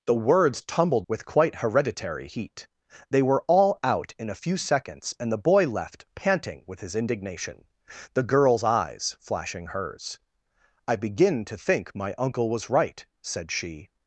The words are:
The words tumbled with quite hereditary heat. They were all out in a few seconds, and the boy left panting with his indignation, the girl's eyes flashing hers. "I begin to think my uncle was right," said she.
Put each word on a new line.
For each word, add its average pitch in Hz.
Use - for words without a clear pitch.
The 120
words 135
tumbled 147
with -
quite 156
hereditary 104
heat. -
They 135
were 135
all 196
out 110
in 110
a 95
few 180
seconds, -
and 117
the 110
boy 175
left 98
panting 110
with 92
his 95
indignation, 98
the 131
girl's 123
eyes 95
flashing 87
hers. -
"I 120
begin 110
to 107
think 143
my 98
uncle 123
was 113
right," 131
said -
she. 82